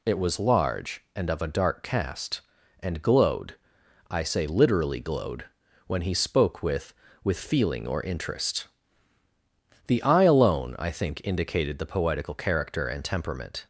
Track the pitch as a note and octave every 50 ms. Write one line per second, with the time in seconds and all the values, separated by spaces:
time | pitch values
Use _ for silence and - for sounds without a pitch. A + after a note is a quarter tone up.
0 | _ A2+ G2+ F2+ F#2 F2 - - G2+ A#2+ B2 G2 D2+ C2 A1+ G1+ - - - -
1 | _ _ _ G#2 F2+ D#2+ D#2+ D#2+ F2 D#2+ D#2 G2 F#2+ E2+ - - - - - A#2
2 | D2+ C2 C2 - - - - - _ _ _ _ _ _ _ _ - F#2 E2+ D#2
3 | - A2 B2 C3+ A2 D#2+ B1 G1+ G1+ G1+ - _ _ _ _ _ _ _ _ _
4 | _ _ F2+ E2+ E2 - - F#2 D#2+ D2+ E2 G2+ C#3+ C#3 G#2+ F2 D#2 C#2+ C#2 A#1+
5 | - E2 D2+ C2+ G1+ - B1 - - - _ _ _ _ _ _ _ - F#2 F2+
6 | E2 F#2 F2 - - - - C3+ A#2 E2+ - - - E2 C#2+ C#2+ - - _ _
7 | _ _ _ _ _ G2+ F2+ - - - D#3 C#3+ A2 E2+ C2+ A#1 A1 A#1+ C2+ D#2
8 | - E2+ F2+ E2+ - - - - - - - - - _ _ _ _ _ _ _
9 | _ _ _ _ _ _ _ _ _ _ _ _ _ _ _ _ _ - B2 A2+
10 | - C3+ D3+ F3+ F#3+ F3 D3+ C3+ B2 G2+ D#2+ C#2 B1+ B1 A1 - - F2 E2 -
11 | G2 D#2 D2+ - - G2+ F#2 F2 E2+ - - F2 D2+ C#2+ D2 C#2 D#2+ - - G2
12 | E2+ E2 D#2 D2+ C#2+ - - - - G2+ F2 D#2+ D2 - - - C#2 A#1+ C2+ D2
13 | C#2+ - F#2+ F2+ E2 E2 C#2 B1+ A#1 G1+ - - -